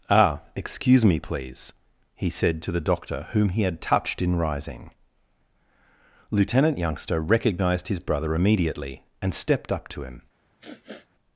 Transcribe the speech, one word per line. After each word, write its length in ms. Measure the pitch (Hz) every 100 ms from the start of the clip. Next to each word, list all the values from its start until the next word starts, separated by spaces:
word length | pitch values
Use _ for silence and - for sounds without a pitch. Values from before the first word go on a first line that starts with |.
| -
Ah, 320 | 104 90 71 -
excuse 500 | - - - 127 127
me, 140 | 110 80
please," 540 | - 76 65 64 - _ _ _ _
he 140 | _ 90
said 340 | - 87 80
to 80 | -
the 100 | 87
doctor, 460 | 78 87 - 69 73
whom 160 | 110 104
he 120 | 95
had 200 | 98 82
touched 380 | - 131 - -
in 140 | 90
rising. 560 | 87 80 71 71 60 80 _ _ _ _ _ _ _ _ _ _ _ _ _ _
Lieutenant 460 | 104 98 123 151 131
Youngster 440 | 85 76 - 82
recognized 680 | 80 87 113 90 90 90 -
his 120 | 92
brother 340 | - 73 78
immediately, 680 | 80 98 107 80 76 69 65 _ _
and 140 | 92
stepped 360 | - - 139 -
up 160 | 90 -
to 140 | -
him. 200 | 65 62 _ _ _ _ - - - - _ _ _